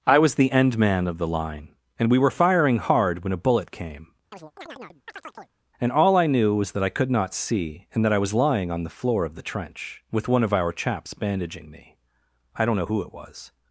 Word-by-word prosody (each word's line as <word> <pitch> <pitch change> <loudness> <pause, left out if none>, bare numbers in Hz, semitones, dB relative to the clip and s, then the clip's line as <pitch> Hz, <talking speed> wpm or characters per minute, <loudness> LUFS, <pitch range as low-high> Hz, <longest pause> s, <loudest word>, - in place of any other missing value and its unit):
I - - +8
was 155 -2 +5
the 135 -1 +3
end 130 -3 +3
man 95 -4 +2
of 85 -1 -5
the 85 - -2
line, 80 -2 -6 0.2
and 115 - +2
we 125 - +5
were 135 +1 +4
firing 170 -9 +3
hard 90 -2 +1
when 95 - -4
a 90 -2 -5
bullet 120 -2 +1
came, 80 -2 -13 1.7
and 120 0 -1
all 175 +7 +5
I 175 -2 +5
knew 115 -8 +2
was 100 -2 -2
that 100 - -4
I 95 - +1
could 130 +4 -2
not 95 -6 0
see 90 -5 -4
and 110 - 0
that 110 - +2
I 105 - +3
was 100 +1 -2
lying 115 - +1
on 85 0 -4
the 85 - -7
floor 120 0 -2
of 80 -1 -7
the - - -14
trench, - - -9
with 110 +1 -3
one 125 -1 +3
of 110 -2 0
our 85 -4 +1
chaps - - -5
bandaging 90 -6 -6
me 80 - -23 0.6
I 110 - 0
don't 115 -2 +1
know 90 -4 -2
who 110 0 -2
it - - -16
was. - - -16
105 Hz, 225 wpm, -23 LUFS, 85-125 Hz, 1.7 s, I